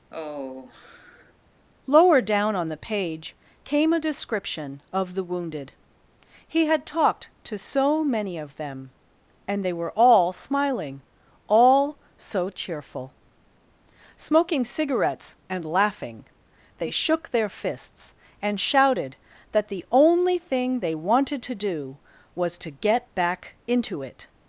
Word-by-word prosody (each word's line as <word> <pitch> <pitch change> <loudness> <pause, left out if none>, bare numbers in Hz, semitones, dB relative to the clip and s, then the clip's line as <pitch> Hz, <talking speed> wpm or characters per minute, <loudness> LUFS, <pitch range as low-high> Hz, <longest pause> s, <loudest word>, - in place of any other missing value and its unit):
Lower 305 -1 +7
down 210 +1 +1
on 170 -3 -2
the 155 -1 -7
page 170 -7 -5 0.3
came 300 +3 +2
a 335 - +2
description 200 - -4
of 190 -1 -2
the 190 +1 -3
wounded; 165 -6 -7 0.8
he 325 0 +2
had 310 -2 +1
talked 320 +1 +1
to 210 -3 -7
so 280 +9 +1
many 210 - -2
of 145 -2 -11
them, 135 -3 -10 0.5
and 200 0 -2
they 180 -1 -1
were 170 0 -5
all 220 -6 +6
smiling, 255 - -3 0.4
all 265 +7 +5 0.2
so 185 -3 -3
cheerful; 150 -8 -8 1.0
smoking 320 -4 +2
cigarettes 280 +1 -2
and 185 -2 -5
laughing. 160 - -1 0.5
They - - -3
shook 320 +1 0
their 220 -4 0
fists, - - -9 0.3
and 205 0 -2
shouted 265 - +3 0.3
that 210 -1 +1
the 195 -4 -8
only 345 +7 +5
thing 255 -7 -2
they 160 -8 -2
wanted 245 - +1
to 250 - -4
do 155 -10 -5 0.4
was 175 0 -2
to 165 -2 -7
get 220 - 0
back 180 0 -2
into 240 - -1
it! 135 -2 -12
210 Hz, 125 wpm, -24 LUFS, 170-275 Hz, 1.0 s, Lower